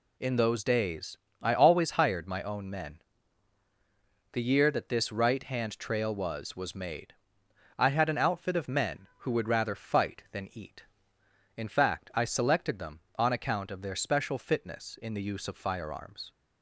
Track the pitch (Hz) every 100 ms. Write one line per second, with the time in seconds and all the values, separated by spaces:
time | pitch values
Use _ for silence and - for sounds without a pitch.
0 | _ _ 127 123 113 117 - 123 98 80
1 | - - _ _ 113 117 151 175 165 -
2 | 143 90 85 92 95 104 98 95 76 76
3 | _ _ _ _ _ _ _ _ _ _
4 | _ _ _ 123 120 139 147 131 - 117
5 | - 107 117 131 - 127 110 - - 110
6 | 110 101 90 73 - - 92 95 90 73
7 | - - _ _ _ _ _ - 131 143
8 | 156 147 147 185 - 175 131 139 104 76
9 | - _ 131 117 110 113 110 101 - 139
10 | 87 - - 101 98 113 98 - - _
11 | _ _ _ _ _ - 110 - 131 87
12 | - - 117 - 123 165 - 101 82 78
13 | _ - 120 123 131 107 95 95 98 92
14 | - 143 - 131 - 156 - - - -
15 | 113 104 101 98 - - 98 92 78 71
16 | - - - _ _ _